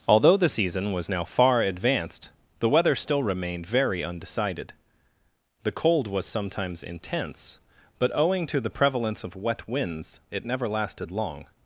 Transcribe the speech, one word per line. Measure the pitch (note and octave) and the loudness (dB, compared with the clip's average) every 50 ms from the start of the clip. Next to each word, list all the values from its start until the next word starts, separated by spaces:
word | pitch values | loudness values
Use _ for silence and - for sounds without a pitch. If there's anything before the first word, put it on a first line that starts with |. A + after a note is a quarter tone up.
| _ | _
Although | - G#2+ A2 A#2+ D#3+ F#3+ | 6 6 8 8 8 6
the | G3 F#3 D#3 | 6 4 2
season | - - G2 F2+ E2+ F#2+ G2 G#2 G2 | 2 2 0 0 0 -2 -2 0 -2
was | F2+ E2+ - | -2 -2 -2
now | G2 F2+ E2+ | -2 -2 -2
far | - - - B2 C3 B2+ A#2+ | -2 4 6 6 6 6 4
advanced, | G#2+ G2 F#2 F2+ G2 B2 C3+ G#2 E2 E2 - - - - _ _ _ _ _ _ | 2 0 -2 0 0 0 0 0 -2 -6 -10 -12 -14 -14 _ _ _ _ _ _
the | - A2+ | 0 4
weather | C3 D#3+ E3+ E3+ C3+ | 4 4 4 4 2
still | - - - D3 C#3+ C3+ | 0 0 0 0 0 0
remained | G#2 F#2 F#2 F2+ F2 F2 F2 E2+ | 0 0 -2 -2 -4 -4 -6 -6
very | F2 A2+ B2+ C#3 A#2+ F#2+ F2 D2+ | 0 0 0 2 2 0 -2 -4
undecided. | E2 F2 E2+ - - - A#2 G#2+ G2+ F2+ D2+ C#2+ - - _ _ _ _ _ _ _ _ _ _ _ _ _ _ _ _ _ _ | -4 -6 -8 -8 -4 -2 -2 -2 -2 -2 -6 -8 -12 -14 _ _ _ _ _ _ _ _ _ _ _ _ _ _ _ _ _ _
The | A2 | -4
cold | - - - E3 E3+ D#3 A#2+ | -4 2 2 4 4 4 0
was | G#2 G2 G2 F2+ | 0 -2 -2 0
sometimes | - - A2 G2+ G2 - - G2 F2+ F2 E2+ - | 0 -2 -2 -2 -2 -4 -4 -4 -4 -6 -8 -8
intense, | E2+ F2 E2+ - - - E3+ G#2+ D2+ - - - - - - _ _ _ - - _ _ _ | -10 -10 -10 -8 -6 -4 -4 -4 -6 -8 -8 -8 -10 -10 -12 _ _ _ -20 -20 _ _ _
but | B2 B2+ - | -2 0 2
owing | C#3+ D#3 F3 F#3+ F#3 E3+ | 2 2 2 2 -2 -2
to | C#3 - C#3 | -2 -2 -2
the | A2 A#2 | -2 -2
prevalence | - - C#3 C#3+ C3 B2 A#2 A2 G#2+ - - | 2 2 2 4 4 2 -2 -2 -2 -4 -6
of | A2+ - | -8 -10
wet | F#2+ G2 A#2 A2+ - - | -4 -2 -2 -2 -4 -6
winds | - A#2+ C#3+ B2 F2 E2 D#2+ E2 - - - _ _ | -6 -4 -2 -2 -4 -4 -6 -8 -10 -14 -16 _ _
it | G2+ G2 - | -8 -8 -4
never | A#2 B2 C3 C3 | -4 -4 -4 -2
lasted | G#2+ G#2 G#2+ G#2+ G2+ - - - E2 | -2 -2 -2 -4 -4 -4 -8 -8 -6
long. | F2+ G#2 A2 E2+ D2+ D2 D2 - _ _ _ | -4 -4 -4 -4 -6 -10 -14 -16 _ _ _